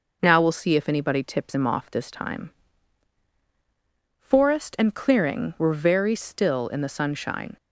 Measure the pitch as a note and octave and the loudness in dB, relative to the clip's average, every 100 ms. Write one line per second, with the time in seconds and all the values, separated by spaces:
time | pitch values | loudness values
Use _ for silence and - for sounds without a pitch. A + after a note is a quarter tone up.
0 | _ _ F3 E3 E3 E3 F3 D3+ - D3 | _ _ 4 6 4 0 0 0 0 -2
1 | C#3+ C#3 C#3 - - C3+ B2+ - - A#2 | 0 -2 -2 -6 -4 -2 -2 -2 -4 -8
2 | - - - - D#3 _ _ _ _ _ | -8 -10 -10 -10 -12 _ _ _ _ _
3 | _ _ _ _ _ _ _ _ _ _ | _ _ _ _ _ _ _ _ _ _
4 | _ _ _ C4+ C#4+ D4+ - - A3 - | _ _ _ 4 4 2 -4 0 0 0
5 | - B3+ D3+ - E3 - D#3+ D3+ E3+ F#3 | 2 2 2 -2 -8 -2 -2 2 2 2
6 | G3+ A3+ - - F#3 B2+ A#2+ C#3 C#3 - | 0 -4 -6 -2 0 0 -4 -4 -6 -4
7 | D3 D3 - - - - _ | -4 -4 -6 -8 -10 -16 _